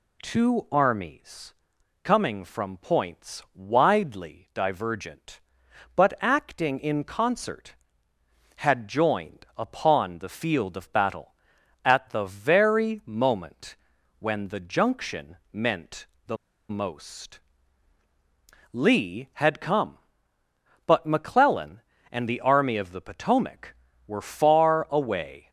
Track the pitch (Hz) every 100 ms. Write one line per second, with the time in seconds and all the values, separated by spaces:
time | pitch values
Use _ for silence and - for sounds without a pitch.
0 | _ _ - 233 240 240 - 143 135 107
1 | 85 - - - - _ _ _ _ _
2 | - 214 175 101 90 - 98 92 - 165
3 | 92 82 - - - 90 95 117 160 214
4 | 170 101 82 82 _ - 98 92 113 110
5 | 82 73 - - _ _ _ - - -
6 | 196 - 214 285 - - 160 135 151 147
7 | 143 - 233 247 - 73 - _ _ _
8 | _ _ _ _ _ - 151 127 101 131
9 | 165 104 78 - - - 113 - 160 143
10 | 92 85 92 - 165 147 95 90 - 110
11 | 98 87 - _ _ _ _ _ 131 131
12 | _ 110 95 101 113 185 214 220 220 220
13 | - 110 131 107 80 _ - - _ _
14 | _ _ 107 107 98 101 87 160 233 254
15 | - 87 71 87 _ 101 117 95 78 -
16 | - _ - 110 _ _ - 104 101 76
17 | - - - - _ _ _ _ _ _
18 | _ _ _ _ _ _ _ 117 165 247
19 | 95 95 131 - 151 143 156 208 87 -
20 | _ _ _ _ _ _ _ _ - 160
21 | 156 156 - 247 277 123 76 95 _ _
22 | _ 120 117 120 127 139 135 107 92 90
23 | - - - 254 - - - _ _ _
24 | - 104 - - 151 156 160 160 - 151
25 | 127 92 71 69 _